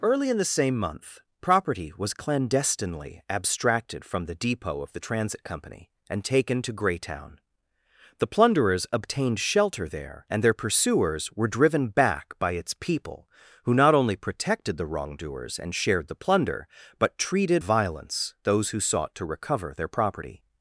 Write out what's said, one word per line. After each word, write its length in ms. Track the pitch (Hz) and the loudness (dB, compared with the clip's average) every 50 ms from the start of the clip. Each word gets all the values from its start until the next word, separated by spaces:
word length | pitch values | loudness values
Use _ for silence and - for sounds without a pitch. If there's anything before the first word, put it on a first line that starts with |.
| - | 2
Early 280 | 220 262 277 285 262 | 2 2 2 2 0
in 80 | 240 214 | 0 0
the 60 | 185 | 0
same 320 | - - - 139 131 131 | 0 2 2 2 2 2
month 420 | 117 98 80 - - - - - - _ _ _ _ | 0 0 -2 -4 -8 -16 -18 -20 -20 _ _ _ _
property 520 | - 175 180 190 190 156 127 98 82 76 - | 2 4 4 4 4 0 -4 -4 -6 -10 -6
was 200 | - 98 101 - | -6 -4 -4 -4
clandestinely 1040 | - - 151 147 139 135 110 135 135 139 - - - 107 90 85 76 73 - 82 - _ - | -6 -4 -2 0 0 0 2 2 2 2 0 -2 -2 -4 -6 -6 -8 -10 -12 -14 -16 _ -6
abstracted 760 | 95 101 92 - - - - 123 117 117 - - - 71 - | -6 -2 -2 -2 -2 2 2 2 2 2 -2 -6 -12 -12 -10
from 200 | - - 92 85 | -6 -4 -4 -4
the 100 | 78 85 | -4 -6
depot 460 | - - 120 123 - - 90 71 71 | -4 -2 -2 -2 -2 -4 -6 -6 -6
of 120 | 71 - - | -6 -8 -10
the 60 | - | -12
Transit 440 | - - 117 110 107 104 - - _ | -6 -4 -2 -2 -2 -4 -6 -10 _
Company 480 | - 90 78 - - 50 - - _ _ _ _ _ | -10 -10 -10 -10 -14 -18 -18 -20 _ _ _ _ _
and 160 | - 104 - | -6 -6 -2
taken 380 | - 131 135 127 - 127 127 120 | 2 2 2 2 2 -2 -2 -2
to 100 | - 113 | -6 -6
Greytown. 640 | 101 104 98 87 85 - - 78 71 71 73 76 _ _ _ _ _ _ _ _ _ _ _ _ _ - - _ | -2 -2 -2 -2 -2 -6 -10 -10 -10 -12 -16 -20 _ _ _ _ _ _ _ _ _ _ _ _ _ -20 -20 _
The 100 | _ 120 | _ -4
plunderers 600 | - - 202 220 240 220 160 117 95 92 90 - - | -2 4 4 6 6 6 4 4 4 2 0 0 -2
obtained 480 | - 117 107 - - 139 135 127 113 113 | -4 -4 -4 -4 -4 -2 0 0 0 0
shelter 480 | - - - 202 208 202 - - 92 | -2 0 2 2 2 2 -2 -6 -8
there 380 | 78 - 76 69 69 71 - - _ | -6 -6 -10 -10 -10 -14 -18 -8 _
and 140 | - 110 107 | -2 4 4
their 120 | 117 110 | 4 4
pursuers 760 | - - 107 - - - 247 240 160 98 80 78 78 - - - | 4 -2 0 2 2 4 4 4 4 2 2 0 -4 -8 -8 -2
were 140 | 104 113 | -2 -2
driven 420 | 110 104 113 147 160 160 151 135 113 | 0 4 4 4 4 4 2 0 2
back 440 | - 139 135 113 78 71 - _ - _ | 4 4 4 4 2 -2 -8 _ -6 _
by 140 | 95 90 87 | -2 -2 -2
its 200 | 87 - - - | -2 -6 -6 -10
people, 560 | _ - - 170 143 _ - 78 - - _ _ - - - - _ _ | _ -2 -2 -2 -2 _ -10 -14 -14 -18 _ _ -20 -20 -20 -20 _ _
who 100 | 120 120 | 2 4
not 200 | 127 139 156 156 | 6 6 8 6
only 200 | 143 127 113 95 | 6 4 2 0
protected 600 | - - 107 92 - - 180 214 - _ - 90 | -2 -4 -8 -6 -4 -2 -2 -2 -2 _ -6 -4
the 100 | 71 87 | -4 -4
wrongdoers 720 | 76 80 76 71 73 73 71 82 76 69 64 62 60 - - | -4 -4 -4 -4 -6 -8 -10 -8 -8 -8 -8 -8 -8 -10 -8
and 140 | - 87 87 | -8 -6 -6
shared 340 | - - 120 98 87 73 | -2 0 2 0 0 0
the 140 | - - _ | -6 -12 _
plunder, 460 | - - 190 196 143 90 - - 73 _ - - - - _ | 0 2 2 2 2 0 -2 -6 -10 _ -20 -20 -20 -20 _
but 200 | _ - - _ | _ 0 0 _
treated 460 | - - - 180 196 196 165 175 170 | -4 -4 0 2 0 2 4 2 0
violence 760 | 104 90 110 113 104 87 80 71 - - - - - - _ _ _ | 2 2 2 2 2 0 -4 -8 -10 -8 -6 -6 -6 -6 _ _ _
those 260 | 104 101 107 104 - | 2 2 2 2 0
who 100 | - 107 | -2 -2
sought 340 | - - - 90 76 - _ | -2 0 0 0 0 -2 _
to 120 | - 95 | -8 -6
recover 460 | 78 76 - - - 151 117 90 73 69 | -6 -6 -8 -4 -4 -4 -4 -4 -8 -6
their 140 | - 82 80 | -6 -6 -4
property. 560 | - - 110 101 - - - - 90 - _ _ _ _ | 0 0 0 0 -2 -6 -14 -14 -16 -18 _ _ _ _